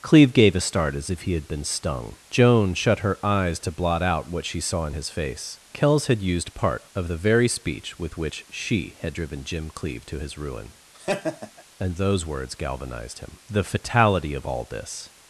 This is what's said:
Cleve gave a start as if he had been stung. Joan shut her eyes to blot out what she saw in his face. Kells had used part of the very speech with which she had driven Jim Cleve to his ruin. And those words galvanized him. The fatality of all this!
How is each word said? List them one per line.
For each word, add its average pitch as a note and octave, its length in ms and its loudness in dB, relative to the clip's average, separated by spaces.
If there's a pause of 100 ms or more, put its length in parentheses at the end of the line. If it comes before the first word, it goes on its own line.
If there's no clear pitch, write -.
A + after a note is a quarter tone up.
Cleve D3 320 8
gave G#2 220 8
a F#2 60 2
start D#2 340 0
as C#2+ 160 -4
if F2+ 120 -4
he F#2 100 0
had D#2+ 140 -2
been D2 160 -6
stung. B1+ 540 -6 (140)
Joan A#2 420 6
shut G2+ 260 2
her G2 240 -2
eyes G2 360 2
to - 120 -4
blot E2+ 300 0
out E2+ 300 0
what E2+ 140 -4
she - 140 -6
saw E2 260 -2
in C#2+ 100 -6
his D2 160 -8
face. - 500 -8 (140)
Kells D3 340 2
had A2+ 160 0
used F2 320 -2
part - 400 -2
of F2 140 -4
the F2 80 -4
very A2+ 320 2
speech - 500 -6
with E2 180 -8
which D#2 320 -6
she - 520 -4
had D#2+ 120 -6
driven D2+ 320 -8
Jim D#2 280 -8
Cleve B1+ 340 -8
to D2+ 140 -10
his D2 180 -10
ruin. B1+ 380 -10 (1040)
And F#2 160 -2
those F#2+ 300 0
words C2+ 280 -8
galvanized B1+ 640 -8
him. - 300 -16
The G#2 160 0
fatality F#2+ 720 2
of C2 100 -8
all B1 200 -6
this! - 440 -12 (200)